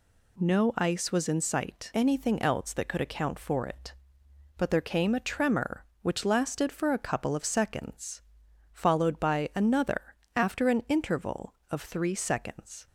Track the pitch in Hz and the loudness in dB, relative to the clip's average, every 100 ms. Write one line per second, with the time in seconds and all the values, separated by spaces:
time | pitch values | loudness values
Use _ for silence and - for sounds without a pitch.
0 | _ _ _ - 175 185 226 - 175 175 | _ _ _ 0 4 4 4 2 0 0
1 | - 180 165 160 - 143 - - - 226 | 0 0 2 0 0 -2 -2 -10 -4 2
2 | 254 269 240 214 156 131 - - - - | 2 2 0 2 2 0 -2 -4 -2 -2
3 | 139 - 147 - - 143 - - - - | -4 -2 -4 -4 -2 -2 -2 -8 -14 -20
4 | - _ - - - - 175 165 - 247 | -20 _ -20 -20 -20 -4 2 2 2 0
5 | 185 247 - - 294 180 - - - _ | 0 0 -4 0 2 2 0 -8 -14 _
6 | 175 - 196 220 262 - 285 - 302 262 | -4 0 2 2 0 -2 -2 0 0 0
7 | - - 139 147 - - 214 - - - | -2 -2 -2 -2 0 0 0 -4 -10 -12
8 | - - - - - - _ - 180 160 | -14 -14 -18 -20 -20 -20 _ 0 2 4
9 | 165 151 156 151 151 196 214 269 277 - | 2 2 0 0 -2 0 2 2 2 -4
10 | - _ _ - 190 - 254 240 - 311 | -8 _ _ -2 -2 2 2 2 2 0
11 | - 170 - - - _ _ 151 - 170 | 2 -2 -2 -8 -12 _ _ -8 -6 -2
12 | 175 190 - 123 - - - - - | -2 -2 -2 -4 -4 -14 -18 -20 -18